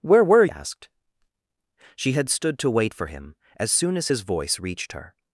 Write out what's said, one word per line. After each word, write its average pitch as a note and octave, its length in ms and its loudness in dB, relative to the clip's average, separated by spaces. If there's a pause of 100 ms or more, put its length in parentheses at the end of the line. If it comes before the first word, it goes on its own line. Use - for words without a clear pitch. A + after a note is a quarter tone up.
"Where G#3 220 6
were G#3 260 6
asked. - 400 -12 (1040)
She C3 180 -2
had C#3 160 -2
stood D#3 300 -2
to C3+ 120 0
wait A2 220 0
for - 140 -8
him D2 280 -16 (240)
as A2 120 -2
soon F3+ 260 0
as E3+ 120 -6
his B2 160 0
voice F2 360 -4
reached F2+ 340 -8
her. - 220 -14 (200)